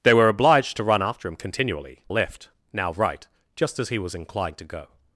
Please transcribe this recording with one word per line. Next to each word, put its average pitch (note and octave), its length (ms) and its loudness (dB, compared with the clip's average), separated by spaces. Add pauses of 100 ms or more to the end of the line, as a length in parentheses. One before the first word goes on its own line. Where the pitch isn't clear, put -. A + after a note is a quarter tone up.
They A#2+ 100 6
were A2+ 160 8
obliged C3+ 480 4
to A2 60 -6
run G#2 180 2
after G#2 260 -4
him E2 80 -8
continually, E2 760 -8
left, - 400 -4 (240)
now F#2 200 -4
right, F2 320 -4 (300)
just - 240 -4
as A#2 100 -6
he A#2 80 -4
was F2+ 180 -6
inclined E2 420 -8
to - 80 -18
go. D#2 220 -14 (280)